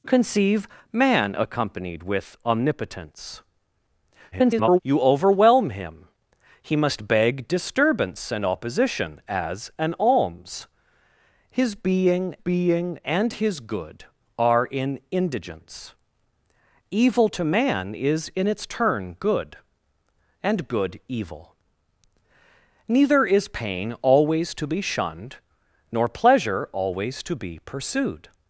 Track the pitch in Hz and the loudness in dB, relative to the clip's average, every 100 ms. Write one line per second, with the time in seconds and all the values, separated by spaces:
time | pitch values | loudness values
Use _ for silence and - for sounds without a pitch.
0 | - 254 - 208 196 214 - - _ 220 | 2 0 2 0 0 0 -4 -20 _ 0
1 | 269 196 104 95 110 - 104 - 90 82 | 2 2 0 -2 -4 -2 -4 -4 -8 -8
2 | 87 98 - - 120 113 139 147 110 - | -4 -4 -4 -8 -2 0 0 -2 -8 -10
3 | 78 - - - _ _ _ _ _ _ | -14 -16 -18 -18 _ _ _ _ _ _
4 | _ _ - 92 247 - 214 180 131 143 | _ _ -16 0 2 4 4 4 4 4
5 | 127 139 196 196 220 262 180 101 85 80 | 4 4 4 6 6 6 2 -6 -10 -12
6 | - _ _ _ _ _ - 151 147 - | -20 _ _ _ _ _ -2 0 0 -2
7 | 104 110 117 135 120 180 - - 302 226 | 0 2 2 0 -4 -6 -2 0 2 2
8 | 95 - - 107 98 92 117 151 254 - | -2 -4 -6 -2 0 -2 -4 -2 -2 -2
9 | 85 76 - 95 82 98 - - 160 - | -6 -8 -6 -4 -4 -8 -12 -6 -4 0
10 | 220 262 101 85 - - - _ _ _ | 2 2 0 -6 -16 -16 -16 _ _ _
11 | _ _ _ _ _ - 254 202 190 185 | _ _ _ _ _ -2 -2 -2 0 2
12 | 185 180 185 - - 180 175 170 175 170 | 2 2 -4 -6 -2 0 2 2 -2 -6
13 | - 170 226 - 214 156 110 104 78 - | -4 -2 -2 -2 -4 -4 -8 -8 -8 -16
14 | - _ _ - 117 117 123 135 135 135 | -20 _ _ 0 2 2 2 -4 -4 -6
15 | _ 185 180 123 90 80 _ - - _ | _ -2 -2 -4 -8 -16 _ -20 -20 _
16 | _ _ _ _ _ _ _ _ _ 202 | _ _ _ _ _ _ _ _ _ 2
17 | 247 233 220 - 160 190 269 107 92 104 | 2 4 0 0 0 0 0 -2 -4 -4
18 | 135 156 - - 196 214 - - 226 117 | -2 -2 -4 -4 -2 -4 -8 -2 -2 -2
19 | 92 87 208 160 78 - _ _ _ _ | -6 -6 -2 -2 -4 -14 _ _ _ _
20 | _ _ _ _ 196 214 139 113 95 101 | _ _ _ _ -2 -2 -2 -2 -2 -6
21 | - 120 90 78 85 _ _ _ _ _ | -8 -6 -6 -10 -18 _ _ _ _ _
22 | _ _ _ _ _ _ _ _ - 247 | _ _ _ _ _ _ _ _ 0 2
23 | 277 285 233 202 - - 110 92 107 117 | 6 4 6 2 2 -6 -4 -4 -6 0
24 | 131 139 151 160 170 - 143 170 - - | 6 6 6 0 -2 -6 -4 -4 -4 -4
25 | 87 80 117 - _ _ _ _ _ 117 | -4 -6 -14 -16 _ _ _ _ _ -2
26 | 117 - 240 262 117 98 - 98 95 90 | -2 4 4 4 2 -4 -4 -4 -4 -2
27 | 110 131 - 160 92 82 - 139 - 269 | -6 -8 -8 -8 -8 -12 -12 -10 -6 -4
28 | 262 78 - _ | -4 -6 -16 _